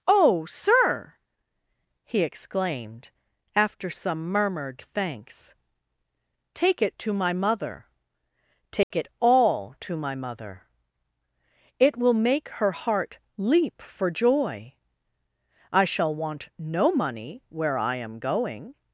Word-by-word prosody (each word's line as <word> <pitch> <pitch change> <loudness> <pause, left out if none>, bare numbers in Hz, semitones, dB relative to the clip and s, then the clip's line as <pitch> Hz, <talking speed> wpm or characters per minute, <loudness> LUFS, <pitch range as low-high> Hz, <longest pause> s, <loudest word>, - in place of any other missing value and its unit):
"Oh, 310 - +6
sir," 485 - +3 0.9
he - - 0
exclaimed, 130 - -5 0.4
after 210 -3 +1
some 165 0 -4
murmured 175 -11 -1
thanks, 165 - -7 1.0
"take 360 -3 +2
it 215 - +1
to 215 - -2
my 180 -3 0
mother 205 +5 -2 0.9
take - - 0
it - - -2
all 235 - +4
to 170 -3 -6
my 140 -3 -4
mother. 115 -7 -10 1.1
It 265 -1 +5
will 245 0 +4
make 245 +7 +2
her 205 -3 0
heart 200 +1 -2 0.2
leap 280 - +2
for 185 -3 -3
joy. 220 - +1 0.9
I 195 +1 +5
shall 155 -3 +1
want 155 -2 -6
no 170 - +1
money 135 - -3
where 155 -4 -2
I 125 0 0
am 115 -2 -9
going." - - -3
185 Hz, 115 wpm, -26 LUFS, 140-230 Hz, 1.1 s, Oh